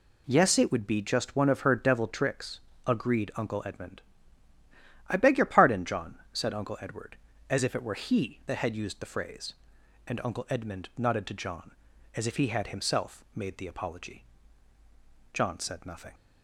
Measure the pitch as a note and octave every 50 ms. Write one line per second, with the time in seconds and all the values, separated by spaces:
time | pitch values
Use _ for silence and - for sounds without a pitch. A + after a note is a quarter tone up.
0 | _ - - _ _ - A#2 D3 F#3 F#3+ - - B3+ - C3+ A#2 G#2 - A2 G#2+
1 | G2+ - - B2 - - - C3+ C#3 C#3 C3 - - C#3+ B2+ A2+ - C3+ C3 A#2
2 | A2+ G#2+ - - C#3 C3 - - - - - - - - - - - - B2 G#2+
3 | - B2 B2 A2+ G#2 - - - A2 G2+ G#2 G2+ - G2+ F2+ - F#2 F2 G2+ -
4 | - - - - - - - _ - - - - - _ - - - - - -
5 | - - F#3+ F#3 B3+ C#4 C#4 D4 A3 - - - F3+ C3+ A2 F#2+ F2 - G2+ F2+
6 | E2 D#2+ - - - - - - - A2+ G#2 G#2 G2+ G2 G#2 - G2+ F#2+ G2+ -
7 | - - - - - - - - - - C3+ C#3 B2+ B2 - B2 B2+ A2+ G2 -
8 | - - B3 A#3 C#3 - - - - - C3 - - A#2+ A2 G#2+ G#2+ G2 - -
9 | - - - A2 F2 F2 - - - - - _ - - - - - - - -
10 | - - B2 - - B2 G#2 A#2+ - - C3+ A#2+ A2+ G#2+ G2 F#2+ F2 - _ -
11 | A#2+ A#2+ A2+ G#2+ F#2+ - G#2+ - - F#2+ F2 E2 - - - _ - - - -
12 | - - - A#2+ A2 A#2 - - C#3+ A#2 A2 A2+ G2 - - G2 - - D3 A2+
13 | - - - - - _ - A2 G2+ F#2+ F2+ - G2 E2+ D#2 - - F2 E2 F2
14 | - - - - - - - - - - - - - - - - - - - -
15 | - - - - - - - - A#2+ F#2+ E2+ - - - F2+ E2+ - F2 E2 -
16 | - - - - _ _ _ _